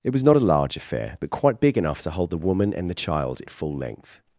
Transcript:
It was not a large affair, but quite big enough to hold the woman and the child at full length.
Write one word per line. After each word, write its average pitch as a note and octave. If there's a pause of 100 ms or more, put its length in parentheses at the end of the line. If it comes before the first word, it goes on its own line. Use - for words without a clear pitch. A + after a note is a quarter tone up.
It B2+
was C3
not D3
a C#3+
large D2
affair, A#1
but D2+
quite C3
big C#3+
enough D#2
to -
hold E2+
the F2
woman F#2+
and F2
the F2
child C#2+
at -
full D2
length. A#1 (160)